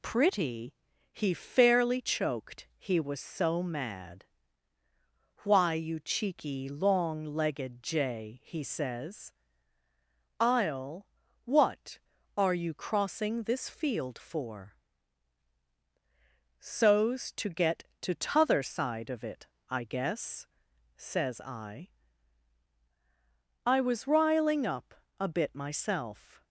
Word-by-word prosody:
"'Pretty!' 155 - +1 0.4
He 200 -4 +1
fairly 245 +4 +5
choked, - - -2
he 185 -3 0
was 145 -3 -2
so 170 +2 -1
mad. 105 - -6 1.2
'Why, 190 -5 +5
you 160 0 -3
cheeky, 145 -7 -3
long 160 0 +1
legged 145 -5 -3
jay,' 120 -6 -2
he 160 -3 -7
says, 145 +6 -5 1.1
'I'll 190 - +1 0.3
What 290 +5 +3 0.4
are 195 -2 +4
you 170 -2 -2
crossing 210 +5 -1
this 235 +4 -2
field 215 - -3
for?' 110 - -8 1.8
"'So's 220 +3 +3
to 210 - -3
get 165 -2 +1 0.2
to 180 - -2
t'other 305 - +4
side 125 -4 -4
of 125 -4 -6
it, - - -10 0.2
I 130 -1 -2
guess,' 125 +3 -4 0.5
says 125 - -3
I. 120 - -11 1.8
I 260 +2 +5
was 250 -1 -1
riling 310 -1 +4
up 155 - -5 0.2
a 195 - 0
bit 165 -3 -1
myself. 145 - -4
165 Hz, 95 wpm, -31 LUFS, 130-215 Hz, 1.8 s, fairly